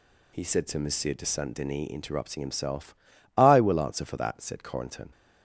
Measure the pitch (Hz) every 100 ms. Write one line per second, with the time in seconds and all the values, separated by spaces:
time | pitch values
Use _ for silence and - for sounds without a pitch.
0 | _ _ _ - 90 92 78 76 73 -
1 | 76 67 - - 69 62 69 71 76 73
2 | - 73 - - 69 - 71 71 - -
3 | _ - _ - 131 139 104 82 69 -
4 | - 60 57 - - - - 64 62 -
5 | - - _ _